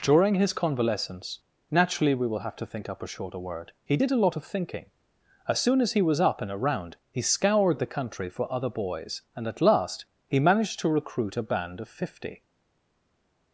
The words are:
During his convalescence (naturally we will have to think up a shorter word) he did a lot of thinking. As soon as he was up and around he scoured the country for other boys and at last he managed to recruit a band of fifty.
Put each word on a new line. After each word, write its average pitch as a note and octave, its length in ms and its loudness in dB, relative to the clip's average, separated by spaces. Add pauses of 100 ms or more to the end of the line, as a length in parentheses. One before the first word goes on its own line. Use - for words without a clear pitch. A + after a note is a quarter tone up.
During F3+ 320 6
his F#3+ 180 2
convalescence A#2 880 -2 (280)
(naturally D#3 460 2
we B2 100 0
will G#2+ 140 -2
have G2+ 160 -6
to A#2 100 -6
think G#2+ 240 -8
up G2 140 -8
a F#2+ 40 -8
shorter F#2+ 300 -8
word) F2 340 -8 (120)
he C#3+ 140 0
did B3+ 180 0
a B3 80 2
lot F#3 160 4
of D3 80 -6
thinking. - 460 -6 (580)
As A#2 100 0
soon C4 220 2
as A#3 100 2
he G#3 100 2
was D#3 200 4
up D#3 200 2
and G#2 80 -4
around G2 460 -4 (140)
he B2 140 -4
scoured G3 560 2
the B2 80 -2
country G#2+ 420 -6
for - 240 -4
other B2+ 160 -4
boys F2 540 -6 (120)
and A2+ 120 -6
at A2 120 -8
last D#3 460 2 (220)
he C#3 120 0
managed F#3+ 420 2
to D#3+ 120 2
recruit B2+ 420 -2
a A#2+ 60 -2
band F2+ 400 -4
of A2 80 -10
fifty. - 540 -10 (1120)